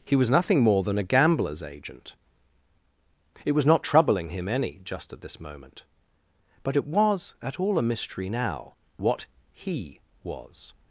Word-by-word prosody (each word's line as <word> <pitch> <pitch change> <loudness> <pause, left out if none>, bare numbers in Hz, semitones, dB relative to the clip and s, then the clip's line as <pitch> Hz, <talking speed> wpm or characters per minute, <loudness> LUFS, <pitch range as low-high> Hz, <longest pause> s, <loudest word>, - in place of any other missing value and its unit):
He 140 - +1
was 130 -3 +3
nothing 170 +2 +4
more 105 -4 +4
than 100 +2 -2
a 100 - 0
gambler's 130 - +3
agent. 70 0 -13 1.3
It 145 - +2
was 150 -2 +2
not 160 +2 +5
troubling 110 - +4
him 90 -1 -6
any 120 -2 -2
just - - -9
at - - -14
this - - -11
moment, 75 -4 -15 0.8
but 135 +1 -3
it 145 - +2
was 200 +4 +1
at 135 +5 -7
all 195 0 +1
a - - +3
mystery 110 -5 -3
now, 115 - -4 0.2
what - - -1 0.3
he - - -8 0.2
was. - - -9
125 Hz, 160 wpm, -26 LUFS, 95-150 Hz, 1.3 s, not